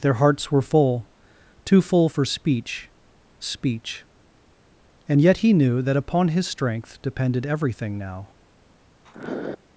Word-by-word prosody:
Their 140 -2 +3
hearts 145 +4 +2
were 140 -2 +3
full, 125 -7 +2 0.6
too 195 -1 +6
full 175 -2 +3
for 145 -3 -1
speech 130 -1 -3 0.5
speech. 115 -5 -6 1.0
And 145 -1 +4
yet 185 +4 +6
he 225 -1 +4
knew 130 -7 +3
that 135 +1 -1
upon 175 +6 +1
his 175 +3 -1
strength 115 -4 -5
depended 130 -1 -3
everything 125 -9 -4
now. 95 0 -12
140 Hz, 125 wpm, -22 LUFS, 120-155 Hz, 1.0 s, too